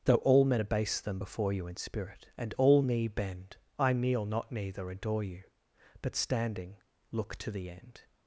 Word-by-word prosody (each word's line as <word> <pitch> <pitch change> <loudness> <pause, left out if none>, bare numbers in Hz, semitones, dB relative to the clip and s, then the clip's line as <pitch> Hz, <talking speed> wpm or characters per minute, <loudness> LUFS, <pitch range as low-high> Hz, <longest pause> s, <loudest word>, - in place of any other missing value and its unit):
Though 125 - +7
all 135 +3 +7
men 125 -4 +3
abase 105 0 0
them 100 -3 -5
before 100 +1 -2
you 90 -3 -4
in 90 - -11
spirit, - - -7
and 115 -2 -6
all 140 +2 +8
knee 120 -4 +1
bend, 95 -3 -6 0.2
I 130 -2 +4
kneel 125 -3 +1
not 110 +2 -3
neither 95 -5 -5
adore 110 +3 -3
you, 95 -2 -8 0.6
but - - -4
standing, 105 -4 -1 0.3
look - - -4
to - - -6
the 95 -3 -6
end. 95 +8 -16
105 Hz, 180 wpm, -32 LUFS, 95-120 Hz, 0.6 s, all